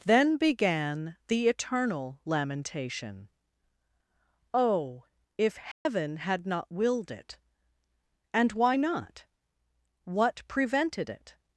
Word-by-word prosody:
Then 265 - +7
began 165 - +1
the 230 +1 +2
eternal 230 - -1
lamentation: 140 -9 -4 1.3
"Oh, 170 - +2 0.3
if 215 0 +2
Heaven 160 - -4
had 190 0 -2
not 175 -2 -3
willed 230 +2 0
it! - - -13 1.0
And 230 0 +4
why 245 +4 +4
not? 315 +5 -2 0.8
What 215 +7 +1
prevented 275 +4 0
it?" - - -14
205 Hz, 95 wpm, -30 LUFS, 150-245 Hz, 1.3 s, Then